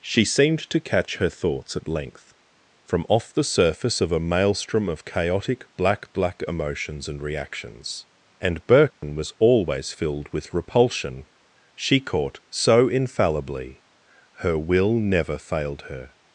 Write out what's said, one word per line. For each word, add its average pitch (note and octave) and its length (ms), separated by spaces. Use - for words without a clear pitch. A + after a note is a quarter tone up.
She - 220
seemed D#3 460
to E3 80
catch - 380
her F2+ 120
thoughts C#2+ 480
at - 100
length D2+ 460
from E2+ 200
off A2 240
the D#3 120
surface - 580
of E2+ 100
a E2 80
maelstrom F#2+ 680
of D#2+ 160
chaotic F#2 600
black F#2 340
black F2+ 360
emotions D2+ 600
and C#2+ 140
reactions, C#2+ 880
and E2+ 260
Birkin F2+ 480
was D2+ 220
always F#2 560
filled D2 420
with - 220
repulsion, E2 720
she - 260
caught - 380
so A#2+ 400
infallibly, D2 920
her E2+ 220
will F2+ 380
never F#2+ 420
failed D2 520
her. C2+ 280